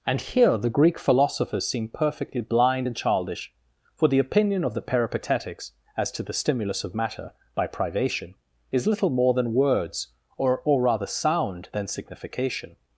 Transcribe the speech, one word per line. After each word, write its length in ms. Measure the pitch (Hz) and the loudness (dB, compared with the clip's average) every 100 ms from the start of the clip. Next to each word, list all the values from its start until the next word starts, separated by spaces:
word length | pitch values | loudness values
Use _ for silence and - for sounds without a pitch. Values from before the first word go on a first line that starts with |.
And 160 | - 131 | -2 -2
here 380 | - 254 226 113 | 0 4 4 4
the 140 | 113 | 0
Greek 260 | 127 156 - | 4 4 4
philosophers 680 | - 123 120 - 120 107 - | 2 4 4 0 -2 -2 -4
seem 220 | 120 110 | -4 -6
perfectly 520 | - 151 - 143 123 | -2 -2 -2 -6 -6
blind 480 | 110 117 127 131 | 0 2 4 2
and 100 | 127 | -2
childish; 600 | 117 120 101 92 87 - _ _ _ _ | -2 0 0 -2 -8 -10 _ _ _ _
for 140 | _ 156 | _ 4
the 100 | 135 | 4
opinion 440 | 131 208 208 196 | 4 2 2 0
of 120 | 143 | -2
the 80 | 110 | -2
Peripatetics, 920 | - 123 117 113 - 131 - 87 - _ _ - | -2 0 0 -4 -2 -4 -4 -12 -16 _ _ -6
as 140 | 101 | -4
to 120 | - | -6
the 120 | 98 | -6
stimulus 500 | - - 131 101 98 | -2 0 0 -2 -4
of 100 | 95 | -6
matter, 380 | 101 113 - 85 _ _ | -4 -6 -6 -14 _ _
by 120 | - 90 | -4 -2
privation, 680 | - 92 98 123 - 90 - _ _ _ | -2 -2 0 0 -2 -10 -18 _ _ _
is 160 | 131 151 | 0 0
little 240 | 208 180 | 0 0
more 220 | 127 127 | 2 2
than 220 | 123 120 | 2 2
words, 540 | 117 139 113 87 - - _ _ - | 2 2 2 0 -8 -12 _ _ -2
or 240 | 131 127 151 | 0 0 2
or 160 | 139 | 2
rather 240 | 123 113 101 | 2 0 -2
sound 640 | - 151 170 113 90 - | -2 0 0 -2 -6 -6
than 140 | 107 101 | -6 -4
signification. 920 | - - 90 - - 131 - 90 85 _ | -8 -10 -12 -8 -4 -4 -4 -12 -20 _